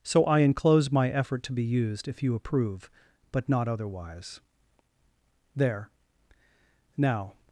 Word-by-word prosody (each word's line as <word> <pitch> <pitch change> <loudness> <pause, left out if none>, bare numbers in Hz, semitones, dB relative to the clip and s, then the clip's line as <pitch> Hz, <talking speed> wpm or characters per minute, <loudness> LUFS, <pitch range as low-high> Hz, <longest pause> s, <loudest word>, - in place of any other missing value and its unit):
So 165 - +4
I 150 -1 +4
enclose 150 0 +5
my 135 -2 +3
effort 130 -2 -3
to 130 - -7
be 120 -1 -2
used 115 -3 -2
if 140 +1 -9
you 130 -3 +1
approve, 110 -4 -3 0.4
but 130 -1 -3
not 125 -4 +1
otherwise. 95 -7 -8 1.2
There! 115 -7 -1 1.1
Now 110 -8 -1
125 Hz, 130 wpm, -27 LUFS, 105-140 Hz, 1.2 s, enclose